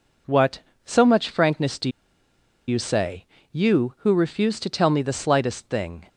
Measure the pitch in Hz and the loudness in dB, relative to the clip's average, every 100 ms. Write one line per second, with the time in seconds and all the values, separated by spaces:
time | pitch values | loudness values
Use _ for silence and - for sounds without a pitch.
0 | _ _ - 135 131 - _ _ - - | _ _ 0 2 2 -2 _ _ -2 4
1 | 247 220 - - 156 151 143 - 135 - | 4 4 0 0 0 0 -4 -4 -8 -8
2 | _ _ _ _ _ _ - 120 - 113 | _ _ _ _ _ _ -4 -4 -2 -2
3 | 90 90 _ _ _ 147 214 170 123 _ | -2 -8 _ _ _ -2 2 2 0 _
4 | 214 185 170 - 214 214 180 - 165 151 | 0 0 0 -2 -4 -4 -8 0 0 2
5 | 131 131 - 139 127 - _ 117 87 85 | -2 -6 0 0 0 -8 _ -6 -6 -12
6 | - | -20